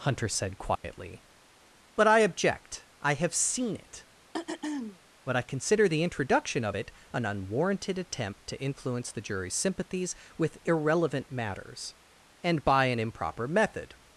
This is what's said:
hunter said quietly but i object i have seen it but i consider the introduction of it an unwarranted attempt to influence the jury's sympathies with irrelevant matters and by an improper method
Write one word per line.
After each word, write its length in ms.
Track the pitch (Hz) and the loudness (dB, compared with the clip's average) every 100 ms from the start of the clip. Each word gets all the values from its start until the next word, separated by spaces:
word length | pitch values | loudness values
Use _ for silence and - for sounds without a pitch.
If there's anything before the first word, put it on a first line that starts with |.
hunter 260 | 143 123 110 | 0 0 -2
said 300 | - 98 95 | -2 -4 -6
quietly 640 | - 95 - - 92 90 - - - - - - - | -4 -4 -4 -12 -14 -14 -20 -20 -20 -20 -20 -20 -6
but 120 | - 214 | 4 6
i 120 | 220 | 8
object 680 | 208 - 170 - - - - - | 6 4 2 2 -8 -16 -16 -2
i 120 | 143 | 0
have 220 | 143 170 | 2 2
seen 400 | - - - 240 | 2 0 0 -2
it 300 | 160 - - - - - 330 339 320 302 285 220 190 - - | -4 -8 -20 -20 -20 -10 -8 -6 -6 -4 -4 -6 -12 -20 -10
but 120 | 131 123 | -4 -2
i 60 | |
consider 460 | - 131 - 214 202 | -2 -6 2 4 4
the 160 | 156 | 4
introduction 600 | 170 - 135 262 - 139 | 0 -2 2 2 2 -2
of 140 | 107 | -2
it 160 | 98 117 - - | -2 -6 -14 -6
an 120 | 143 | -4
unwarranted 720 | 110 104 95 117 180 196 - 185 | -2 -4 -2 0 0 0 -2 -6
attempt 500 | 180 - 104 104 - | -6 -6 -6 -6 -12
to 140 | - | -6
influence 500 | 139 139 131 123 120 | -6 -4 -4 -4 -6
the 80 | - | -10
jury's 340 | 104 98 90 | -6 -6 -4
sympathies 580 | - 190 190 180 185 180 - - - | -2 -2 -2 -6 -6 -6 -8 -14 -2
with 220 | 160 - | -2 -2
irrelevant 680 | - 165 151 170 160 139 - | 0 2 4 4 2 0 -4
matters 640 | 127 110 95 - - - - _ - - - | -4 -4 -6 -10 -14 -14 -16 _ -20 -20 -6
and 220 | 180 165 | 0 2
by 220 | - 135 131 | 4 6 6
an 120 | 120 | 2
improper 480 | 110 - 82 - 123 | -2 -2 -6 -4 0
method 480 | 185 214 - 73 - - | 2 2 -2 -12 -18 -20